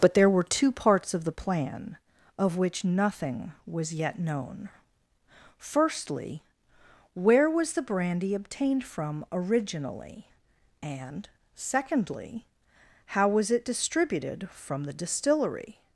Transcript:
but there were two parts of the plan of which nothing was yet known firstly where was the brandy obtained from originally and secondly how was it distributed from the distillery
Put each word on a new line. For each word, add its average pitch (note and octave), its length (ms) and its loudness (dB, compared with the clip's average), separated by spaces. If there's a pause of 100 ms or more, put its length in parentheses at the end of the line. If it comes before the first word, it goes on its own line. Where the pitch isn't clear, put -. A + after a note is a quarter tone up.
but F3+ 140 6
there G3 140 10
were F#3 140 4
two - 280 2
parts G3+ 420 4
of E3 100 -2
the D#3+ 80 -2
plan - 640 -6 (400)
of F#3 200 0
which F#3 260 0
nothing F3+ 680 0 (160)
was E3 260 -6
yet D#3 240 -2
known D3+ 520 -6 (880)
firstly E3 840 -2 (720)
where A#3 340 6
was D#4+ 260 0
the D4 100 -2
brandy F3+ 500 -2
obtained C4 500 -2
from D3+ 480 -6
originally F3+ 960 -4 (540)
and C#3+ 480 -10 (240)
secondly - 960 -2 (600)
how G3+ 220 2
was G#3 220 2
it A#3+ 120 2
distributed F#3+ 880 -2
from C#3+ 340 -6
the C#3+ 80 -8
distillery A3 880 -2 (140)